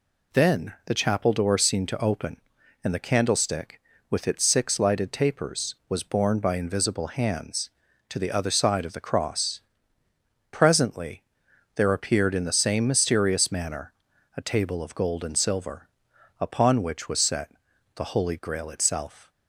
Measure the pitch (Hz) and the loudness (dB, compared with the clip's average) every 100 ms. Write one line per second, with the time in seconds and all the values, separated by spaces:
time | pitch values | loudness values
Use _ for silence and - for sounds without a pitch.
0 | _ _ _ 135 170 117 95 - - 117 | _ _ _ 4 4 2 -4 -14 -4 0
1 | - 101 120 110 101 98 - 101 92 110 | 2 4 2 2 2 2 2 0 -2 0
2 | 110 104 82 - _ _ _ _ 98 87 | 0 0 -4 -10 _ _ _ _ -4 -4
3 | - 123 117 101 - 80 - - _ _ | 2 2 4 2 0 -4 -8 -20 _ _
4 | _ - - - - 131 - - 101 101 | _ -2 -2 0 2 2 0 2 2 2
5 | 95 - 143 - 69 - - - _ 92 | -2 0 -2 0 -10 -8 -10 -12 _ -6
6 | - 104 101 107 98 90 87 98 107 98 | 0 2 2 2 0 -2 -2 -2 -2 -2
7 | 82 - 117 80 - - - _ _ _ | -6 -2 -2 -2 -6 -8 -10 _ _ _
8 | _ 104 92 104 95 - 113 98 82 - | _ -6 -2 -2 0 2 2 0 -4 -10
9 | - 101 76 - - - _ _ _ _ | -2 0 0 -4 -6 -8 _ _ _ _
10 | _ _ _ _ _ - 156 160 117 - | _ _ _ _ _ 4 4 6 0 -4
11 | 82 - _ _ _ _ _ - 101 95 | -10 -10 _ _ _ _ _ 0 2 2
12 | - 110 98 92 87 - 107 107 117 135 | 2 4 4 0 -2 0 0 2 2 0
13 | - 113 98 92 - 92 82 73 67 _ | 2 4 4 2 -2 -2 -6 -8 -12 _
14 | _ _ _ - - 113 95 87 80 - | _ _ _ -12 -2 -2 0 -4 -6 -4
15 | 92 85 85 78 - 95 87 71 _ _ | -2 -2 -4 -2 0 -2 -4 -12 _ _
16 | _ _ - _ 90 - 123 127 82 80 | _ _ -20 _ -6 4 4 4 0 -6
17 | - 76 - 76 73 _ _ _ _ - | -6 -2 -2 -2 -8 _ _ _ _ -10
18 | 87 113 87 82 - 80 78 73 - 80 | -4 -2 -2 -4 -6 -8 -8 -4 -2 -2
19 | 71 - - _ | -6 -14 -20 _